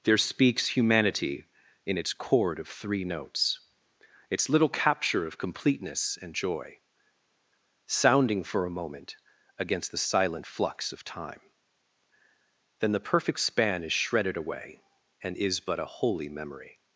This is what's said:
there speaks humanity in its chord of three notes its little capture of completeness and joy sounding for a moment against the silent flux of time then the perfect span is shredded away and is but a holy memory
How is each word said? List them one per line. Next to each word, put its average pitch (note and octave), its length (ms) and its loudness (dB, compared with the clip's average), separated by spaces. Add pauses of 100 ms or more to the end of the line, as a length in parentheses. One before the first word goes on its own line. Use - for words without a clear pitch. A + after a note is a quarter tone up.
there A2 140 6
speaks - 520 2
humanity G#2+ 760 2 (400)
in F#2+ 120 0
its - 160 -4
chord F#2+ 460 2
of D#2+ 80 -8
three G2+ 360 -4
notes E2 560 -4 (720)
its - 200 0
little D3+ 200 6
capture - 580 0
of D#2+ 100 -10
completeness F#2+ 840 -2
and F2 120 -12
joy D#2 460 -4 (1080)
sounding B2 580 4
for F#2 220 0
a F2+ 40 -6
moment D2+ 460 -8 (420)
against F2+ 340 -2
the - 60 -6
silent F#2 480 0
flux - 460 -4
of - 120 -14
time - 380 -10 (1400)
then G#2 120 2
the G#2 80 2
perfect - 400 0
span G2 440 0
is D#2+ 80 -6
shredded G2 440 0
away D#2 460 -8 (400)
and F2+ 160 -6
is F#2+ 220 0
but E2+ 200 -4
a D#2 60 -2
holy F2 420 -2
memory C#2+ 520 -12 (160)